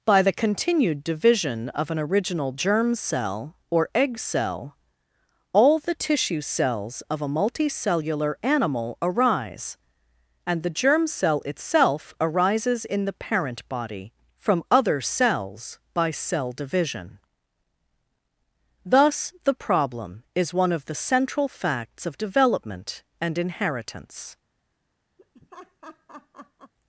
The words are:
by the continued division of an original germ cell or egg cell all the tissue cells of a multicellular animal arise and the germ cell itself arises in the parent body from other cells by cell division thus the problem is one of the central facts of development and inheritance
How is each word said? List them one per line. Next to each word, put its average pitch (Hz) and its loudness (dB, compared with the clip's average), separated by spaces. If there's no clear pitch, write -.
by 196 6
the 190 4
continued 208 0
division 160 2
of 151 -4
an 160 -2
original 156 -2
germ 214 0
cell 120 -4
or 165 2
egg 247 0
cell 113 -4
all 277 6
the 339 -4
tissue 170 -2
cells 120 -2
of 151 -4
a 143 -2
multicellular 156 0
animal 147 0
arise 180 -2
and 170 -2
the 170 -2
germ 311 2
cell 160 0
itself 156 0
arises 196 0
in 202 -2
the 196 -2
parent 156 -4
body 110 -8
from 175 0
other 214 4
cells 117 -2
by 165 2
cell 139 -4
division 135 -4
thus 277 4
the 277 2
problem 123 -2
is 175 0
one 180 2
of 160 -4
the - -8
central 262 0
facts - -4
of 160 -6
development 208 0
and 165 -2
inheritance 165 -6